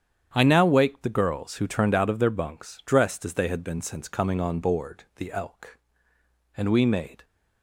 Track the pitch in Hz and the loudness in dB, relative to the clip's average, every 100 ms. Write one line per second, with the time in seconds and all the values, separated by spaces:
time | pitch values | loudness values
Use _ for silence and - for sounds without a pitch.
0 | _ _ _ 127 131 160 180 135 139 - | _ _ _ 2 6 6 6 4 2 -2
1 | 120 104 95 71 - - 101 - 104 95 | -4 0 0 -2 -10 -6 -4 0 2 2
2 | 98 110 117 101 78 78 - - - 135 | 0 0 0 0 -8 -10 -20 -18 0 2
3 | 110 - - - 87 87 85 82 - 78 | 2 -2 -6 -2 -2 -4 -6 -8 -8 -12
4 | 73 - 95 92 87 85 90 87 69 - | -8 -4 -2 -2 -2 -2 -2 -2 -4 -18
5 | - _ 90 98 87 _ - - _ _ | -20 _ -8 -8 -10 _ -20 -20 _ _
6 | _ _ _ _ _ - 101 113 123 98 | _ _ _ _ _ -6 0 2 2 0
7 | 78 - _ _ _ _ | -4 -18 _ _ _ _